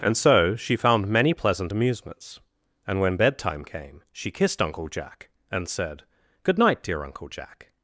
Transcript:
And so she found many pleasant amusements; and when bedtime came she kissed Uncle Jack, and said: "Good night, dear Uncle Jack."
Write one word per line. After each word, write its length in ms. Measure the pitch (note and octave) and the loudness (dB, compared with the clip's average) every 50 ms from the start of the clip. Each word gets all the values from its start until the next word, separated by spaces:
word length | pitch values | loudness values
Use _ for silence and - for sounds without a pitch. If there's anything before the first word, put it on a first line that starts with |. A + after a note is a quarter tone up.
And 160 | - - A2+ | 2 2 0
so 380 | - - D3+ C3 G2 E2+ F2 G#2+ | 4 6 6 8 8 6 4 0
she 200 | A#2+ - - B2 | -2 -2 -2 -2
found 320 | A2 - A#2+ A#2 G#2+ G2 | 2 4 4 4 4 2
many 280 | G2+ A2 A2+ B2+ D#3 E3 | 2 2 2 2 2 0
pleasant 400 | - - G#2 F2+ - F#2 E2+ | 0 0 0 0 0 -4 -4
amusements; 680 | G2+ G#2+ A#2+ B2+ A#2+ - _ - - _ - - - - _ _ _ _ _ _ _ _ _ | -2 0 0 0 -2 -4 _ -18 -18 _ -18 -20 -20 -20 _ _ _ _ _ _ _ _ _
and 140 | - G2 F#2+ | -4 0 0
when 160 | F#2+ F#2 F#2 | 2 0 2
bedtime 480 | F2+ G#2+ C3+ C3+ - - F#2+ D#2 D2 C#2+ | 4 2 2 2 0 -6 -6 -6 -6 -12
came 380 | - - E2 C#2+ C#2+ C#2 - _ _ _ | -10 -12 -12 -12 -12 -20 -20 _ _ _
she 160 | - - G2+ | -10 -10 -10
kissed 320 | - - F#3+ F#3+ - - | -2 -2 -2 -2 0 -2
Uncle 280 | G2+ D#2 - - D#2+ D2+ | -2 -2 -2 -8 -10 -8
Jack, 400 | - - D2 B1+ - _ - _ _ _ _ _ | -8 -10 -10 -10 -18 _ -20 _ _ _ _ _
and 160 | - F#2 F2+ | -6 -6 -6
said: 360 | - - - F2+ D#2 D2+ - _ _ _ _ _ _ _ _ | -6 -6 -6 -6 -6 -8 -14 _ _ _ _ _ _ _ _
"Good 160 | _ - F3+ F#3 | _ -2 2 4
night, 240 | A#3 A3 C3 - | 4 2 2 0
dear 220 | - - E2+ D2+ C#2+ | -4 -6 -6 -6 -6
Uncle 240 | C#2+ - - E2+ C#2+ | -10 -12 -14 -16 -14
Jack." 400 | - - C#2 - - _ - _ _ _ | -14 -16 -16 -16 -20 _ -20 _ _ _